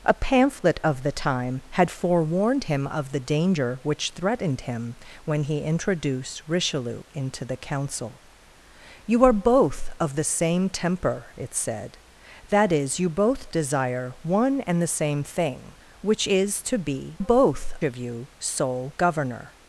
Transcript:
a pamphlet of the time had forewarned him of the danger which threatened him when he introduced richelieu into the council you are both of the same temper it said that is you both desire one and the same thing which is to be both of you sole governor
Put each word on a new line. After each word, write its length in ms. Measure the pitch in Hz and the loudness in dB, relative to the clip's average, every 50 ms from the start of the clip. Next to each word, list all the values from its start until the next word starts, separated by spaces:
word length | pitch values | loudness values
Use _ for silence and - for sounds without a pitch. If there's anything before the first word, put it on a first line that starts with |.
| - | 4
a 120 | - - | 2 2
pamphlet 640 | - - - 269 254 254 285 - - - 175 147 - - | 2 2 2 4 6 4 4 2 2 2 2 2 4 0
of 200 | 160 143 127 131 | 0 0 0 -2
the 80 | 147 | -4
time 500 | - - - 151 131 123 123 127 127 135 - - | -4 0 -2 0 0 0 -2 -4 -6 -6 -8 -4
had 200 | - - 180 165 | 2 2 2 2
forewarned 720 | - - - 175 175 170 160 151 165 185 202 226 269 285 - | 2 -4 0 2 4 4 2 2 2 2 2 2 2 0 0
him 240 | - 147 139 139 | 0 0 0 0
of 240 | 139 - 160 139 135 | -2 -4 -4 -4 -2
the 80 | 139 143 | -4 -6
danger 600 | 127 - 151 151 165 190 190 151 131 120 127 135 - | -2 0 0 2 4 2 2 2 2 -2 -2 -2 -2
which 300 | 147 147 - - - - | -2 -2 -2 -4 -8 -6
threatened 460 | 180 175 196 240 247 - 165 131 - | -2 -2 -2 0 0 0 -2 -2 -2
him 340 | - - 120 113 117 117 123 - - - - - - | -4 -6 -6 -4 -6 -8 -10 -12 -16 -20 -20 -10 -4
when 180 | 160 151 151 147 | -2 -2 -2 0
he 160 | 139 156 147 | -2 -2 -2
introduced 840 | 139 151 160 165 - 214 190 156 147 147 131 127 131 - - - - | 0 -2 -2 0 0 -2 -2 0 0 -2 -2 -2 -6 -10 -12 -14 -6
richelieu 560 | 151 165 180 170 - - 143 120 120 110 98 95 - - | -4 -2 0 0 -2 -2 -2 -4 -6 -8 -10 -12 -12 -8
into 320 | - 131 131 - - 135 | -8 -8 -6 -8 -8 -8
the 120 | 120 131 | -8 -8
council 680 | - - - 151 139 139 143 - - 123 107 120 - - - - - - - - - - - - - - - - - - | -10 -6 -6 -4 -4 -4 -4 -6 -8 -8 -10 -12 -16 -20 -20 -20 -20 -20 -20 -20 -20 -20 -20 -20 -20 -20 -20 -20 -14 -2
you 180 | - 226 233 262 | 0 4 6 8
are 100 | 254 233 | 8 6
both 580 | 202 - 233 247 277 202 143 - - - - - - | 6 4 6 6 6 6 4 2 -2 -4 -4 -2 -2
of 160 | 165 165 135 | -2 -2 0
the 80 | 151 151 | -2 -2
same 460 | - - - 170 165 170 180 185 190 | -2 0 0 2 2 2 2 0 0
temper 580 | - - - 170 185 180 - 131 120 123 117 - - | -2 -2 -2 -2 -2 0 0 -2 -2 -2 -10 -16 -12
it 160 | - 139 - - | -10 -10 -6 -6
said 460 | - - 135 113 104 98 - - - - - - - - - - - - - | -4 -4 -4 -6 -6 -8 -12 -14 -18 -20 -20 -20 -20 -20 -20 -20 -20 -4 2
that 220 | 208 202 214 202 | 4 4 6 6
is 260 | 165 147 139 135 - | 4 2 2 0 -2
you 140 | - 180 180 | 0 -2 -2
both 400 | 156 190 208 220 269 - - - | 2 2 2 2 2 0 -6 -4
desire 640 | - 170 151 131 147 139 131 127 123 127 127 127 131 - - | -2 -2 -2 0 0 0 0 0 -2 -4 -6 -8 -10 -10 -4
one 380 | 160 180 208 240 269 277 277 | 0 2 2 2 2 0 -2
and 200 | - - 175 170 | 0 0 0 2
the 60 | 170 | 2
same 360 | 160 - - 160 147 147 143 139 | 0 0 -2 0 0 0 -2 -4
thing 520 | - - 190 170 147 127 - - - - - - - - - | -4 -2 -2 -2 -2 -2 -6 -14 -20 -20 -20 -20 -20 -18 -6
which 240 | - 196 220 - - | 0 0 0 0 2
is 380 | - 202 185 190 208 202 - - | 2 2 2 2 0 -2 -6 -4
to 160 | - 262 214 | -2 -4 -2
be 400 | 160 147 139 135 139 143 156 | -2 -4 -4 -4 -6 -10 -8
both 580 | - 190 - 226 254 277 175 135 - - - - - 165 | -6 0 4 4 6 6 4 2 0 -4 -4 -2 0 -2
of 100 | 143 120 | -2 -2
you 320 | 123 123 120 120 117 127 - - | -4 -8 -8 -8 -8 -10 -12 -14
sole 560 | - - - - - 151 131 127 127 127 139 - | -10 -8 -6 -2 -2 -2 0 0 -4 -6 -8 -2
governor 580 | - 180 175 156 160 143 127 117 107 104 - - - - | 0 0 0 2 0 -4 -4 -6 -8 -14 -18 -20 -20 -20